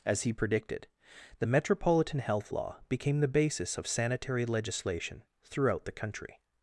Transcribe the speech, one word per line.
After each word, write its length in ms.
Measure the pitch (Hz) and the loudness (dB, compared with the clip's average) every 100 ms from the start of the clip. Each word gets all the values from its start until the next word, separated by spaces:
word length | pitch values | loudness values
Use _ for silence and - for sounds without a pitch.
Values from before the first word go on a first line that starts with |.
As 200 | 104 104 | 0 0
he 100 | 120 | 0
predicted, 540 | 110 107 107 - - - _ - - - - | 0 2 0 0 -10 -10 _ -20 -20 -20 -4
the 100 | 120 | 2
Metropolitan 720 | 135 - 202 175 165 156 147 | 2 2 2 4 4 4 -2
Health 340 | - 104 - | 0 -2 -2
Law 300 | - - - - | -6 -6 -10 -4
became 300 | 127 143 143 | -2 0 2
the 80 | 143 | 2
basis 500 | 143 151 - 87 - | 4 2 0 -4 -4
of 100 | - | -4
sanitary 580 | - 117 127 - 127 | -2 0 -2 -2 -2
legislation 800 | 117 113 110 - 101 85 - - _ _ | 0 0 -2 -4 -2 -4 -6 -12 _ _
throughout 420 | _ - 131 90 | _ 2 2 2
the 80 | - | -4
country. 460 | - 107 - - - _ _ | -6 -6 -6 -12 -16 _ _